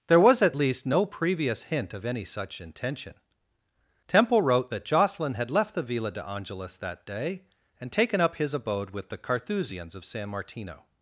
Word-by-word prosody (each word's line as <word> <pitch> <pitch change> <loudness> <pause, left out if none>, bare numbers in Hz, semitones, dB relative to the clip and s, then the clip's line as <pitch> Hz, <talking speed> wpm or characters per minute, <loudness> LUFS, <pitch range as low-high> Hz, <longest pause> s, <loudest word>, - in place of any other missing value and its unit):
There 170 0 +9
was 245 +6 +9
at 185 -7 +5
least 135 -3 0
no 180 +10 +4
previous 165 - -1
hint 150 -8 -4
of 100 - -10
any 120 -3 -3
such 100 -1 -7
intention. 80 -3 -7 0.9
Temple 225 +3 +6
wrote 125 -3 +3
that - - -6
Jocelyn 160 -4 +3
had 120 0 -4
left 215 +5 +2
the - - -1
Villa 120 -3 -3
de - - -8
Angelis 95 -2 -8
that 90 -2 -9
day 165 - -6 0.3
and 125 0 -10
taken 220 -2 +3
up 165 0 +3
his 150 -2 -2
abode 105 -7 -3
with 100 -1 -9
the - - -8
Carthusians 125 - -4
of 95 -3 -13
San 105 -3 -7
Martino. 100 - -9
125 Hz, 185 wpm, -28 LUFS, -, 0.9 s, There